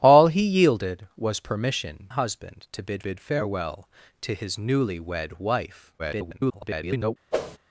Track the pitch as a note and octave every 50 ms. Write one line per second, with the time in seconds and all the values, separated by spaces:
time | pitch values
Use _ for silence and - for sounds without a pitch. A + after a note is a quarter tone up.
0 | - C3 C#3 D3 D#3+ E3 D#3 G3 G#3+ G#3 F#3+ F#3+ F3+ D#3 A#2 G2+ G2+ F#2 F2+ -
1 | G2+ - _ - A2 A2 G#2 - - - A2 G#2 A2+ C3 B2+ - - E2+ D#2 F#2+
2 | G2 F#2+ - C3+ B2+ A2 - _ - - - - - _ - - F#2+ - G2+ G2
3 | - G2+ F#2+ - - - D3 D3 A2 G2+ G2 F#2 E2+ D#2 - - - _ _ -
4 | - - _ _ - - G#2+ - G#2+ F#2+ - - G#2 A#2+ C3+ C#3 C3 G#2 F2+ E2+
5 | E2 E2+ F2 E2 D#2+ D#2+ E2+ - F#2 G#2+ A#2+ A#2 E2+ E2+ - - - _ _ _
6 | E2 D2+ - G#2 F#2 E2+ - - C3+ C3 - - - - F#2+ D#2 D#2+ F2 C3+ B2
7 | A#2+ - - _ _ _ - - - - - - _ _